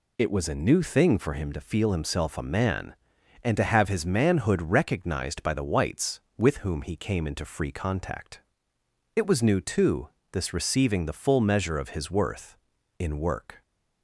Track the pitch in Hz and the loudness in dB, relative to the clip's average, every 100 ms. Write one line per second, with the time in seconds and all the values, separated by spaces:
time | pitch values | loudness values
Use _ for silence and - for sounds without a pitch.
0 | _ - 117 101 80 71 87 180 165 131 | _ -2 0 0 -2 -2 4 4 4 2
1 | 175 101 - 71 73 73 - 110 110 90 | 4 2 0 -6 -6 -8 -4 0 2 0
2 | 76 95 80 - 64 143 120 58 50 - | 0 -2 -2 -4 -4 0 0 0 -6 -18
3 | _ _ _ - 120 110 98 110 101 95 | _ _ _ -8 -2 0 2 4 2 0
4 | 82 101 156 175 107 92 82 117 160 104 | 0 2 2 2 2 0 2 2 2 -4
5 | 87 71 65 - 80 71 71 110 82 - | -4 -4 -4 -4 -4 -4 -2 0 -2 -4
6 | - - _ - 117 - 95 78 80 80 | -8 -8 _ 2 2 2 -4 -4 -6 -10
7 | - 92 78 71 78 - 73 - 95 95 | -4 -2 -2 -6 -10 -6 -6 -4 -4 -4
8 | - - - - _ _ _ _ _ _ | -6 -10 -12 -20 _ _ _ _ _ _
9 | _ - 202 147 113 95 - - 180 73 | _ -2 2 4 4 2 0 2 2 2
10 | 64 _ _ 95 - 87 - 135 131 98 | -6 _ _ -4 -2 -4 0 2 2 2
11 | 78 - - 135 104 104 85 76 69 80 | -2 -2 2 4 4 2 0 -4 -4 -8
12 | 73 92 71 - - _ _ _ _ _ | -4 -2 -2 -4 -16 _ _ _ _ _
13 | 82 73 82 57 - - _ _ _ _ | -4 -2 -2 -4 -8 -20 _ _ _ _